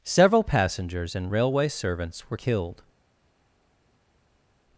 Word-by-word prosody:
Several 200 +6 +6
passengers 90 - -2
and 95 -1 -6
railway 130 +7 +1
servants 90 - -6
were 115 - -6
killed. 110 -7 -4
100 Hz, 90 wpm, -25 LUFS, 90-135 Hz, -, Several